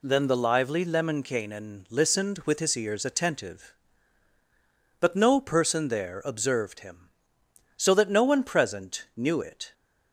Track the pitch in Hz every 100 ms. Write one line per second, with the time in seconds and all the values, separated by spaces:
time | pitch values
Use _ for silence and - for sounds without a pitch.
0 | 139 139 139 123 117 123 127 165 175 165
1 | 160 151 131 123 104 104 107 101 98 113
2 | 160 196 196 190 156 151 160 123 110 104
3 | 131 - 175 143 95 82 - _ _ _
4 | _ _ _ _ _ _ _ _ _ _
5 | 175 190 226 269 - 165 156 160 147 110
6 | 92 95 147 107 127 123 104 - 98 85
7 | 87 _ _ _ _ _ _ - - 190
8 | 202 202 254 285 262 175 113 101 95 -
9 | - - 131 160 80 - - _ _ _
10 | _